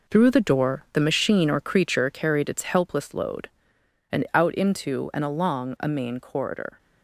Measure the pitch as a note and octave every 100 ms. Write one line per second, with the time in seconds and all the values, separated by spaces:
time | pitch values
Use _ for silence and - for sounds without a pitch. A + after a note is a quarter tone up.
0 | _ G#3+ B3 C4 G3 C3+ C3 C3 _ D#3
1 | D3 - - G3+ D3+ D3 - G3 F3 -
2 | C3 - D#3+ D3 C#3+ - - F#3 F3 C#3+
3 | - - A#1 - - _ _ _ _ _
4 | _ - - D#3+ E3 - F#3+ F#3+ D3 B2
5 | C3 - D3 D3 F#3 C3+ B2+ - D3+ D3
6 | A#2+ B2 - C#3 B2+ - - _ _ _